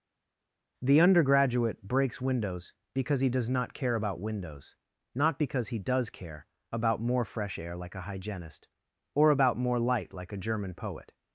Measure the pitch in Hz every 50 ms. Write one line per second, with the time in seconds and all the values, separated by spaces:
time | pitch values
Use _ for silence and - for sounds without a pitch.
0 | _ _ _ _ _ _ _ _ _ _ _ _ _ _ _ _ 123 127 139 156
1 | 170 190 190 175 151 131 139 139 139 131 117 123 120 113 - _ - 98 123 131
2 | 139 123 - - 123 135 131 123 107 95 90 90 - - _ _ _ _ _ 135
3 | 127 - 147 131 135 131 120 127 117 113 131 131 123 - - - 135 123 120 110
4 | 107 104 90 - 95 110 110 104 90 80 73 71 - - _ _ _ _ _ _
5 | _ _ _ 127 143 160 156 _ 147 - - 135 113 - 120 107 92 - 127 131
6 | 123 - - - 92 80 78 76 - _ _ _ _ _ - 117 110 113 113 -
7 | 117 120 123 127 117 - - 113 104 98 - - 82 85 87 90 90 87 - 95
8 | 90 101 98 98 90 107 101 90 85 78 - - - _ _ _ _ _ _ _
9 | _ _ _ 139 151 156 147 135 135 127 - 120 123 123 123 120 117 123 123 110
10 | 87 - - 92 90 - 104 98 92 113 110 107 101 92 87 - 110 101 85 64
11 | - - _ _ _ _